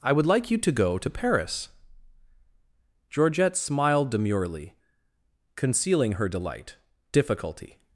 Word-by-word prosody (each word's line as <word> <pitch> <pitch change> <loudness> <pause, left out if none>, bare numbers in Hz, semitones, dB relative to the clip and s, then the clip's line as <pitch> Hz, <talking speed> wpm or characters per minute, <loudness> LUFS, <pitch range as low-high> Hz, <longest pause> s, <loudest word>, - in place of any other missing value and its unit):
I 135 +3 +3
would 155 +2 +3
like 225 +7 +3
you 230 - +2
to 200 -5 +1
go 90 - +1
to - - -4
Paris," - - -2 1.4
Georgette 165 +5 +2
smiled 145 -5 +2
demurely, 100 -8 -3 0.8
concealing 135 - +2
her 100 +1 -2
delight 90 -3 -8 0.3
difficulty. - - -1
140 Hz, 115 wpm, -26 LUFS, -, 1.4 s, I